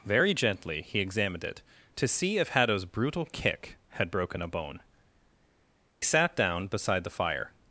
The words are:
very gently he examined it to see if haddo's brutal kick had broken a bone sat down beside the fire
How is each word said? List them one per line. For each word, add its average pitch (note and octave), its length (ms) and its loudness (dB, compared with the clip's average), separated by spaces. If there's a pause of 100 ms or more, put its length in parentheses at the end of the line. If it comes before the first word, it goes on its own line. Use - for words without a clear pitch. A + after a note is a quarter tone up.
very C#3 280 4
gently F2+ 480 0
he - 180 -2
examined F#2+ 440 0
it - 180 -8 (340)
to C3 120 0
see F#3+ 320 0
if D#3+ 100 0
haddo's A2 360 2
brutal C#3+ 400 -2
kick - 520 -4 (140)
had E2+ 200 -2
broken F2+ 300 -2
a E2+ 60 -4
bone E2 340 -6 (1200)
sat D#3+ 340 4
down F#2 320 2
beside F#2+ 380 0
the G2+ 60 -6
fire D#2 420 -2 (180)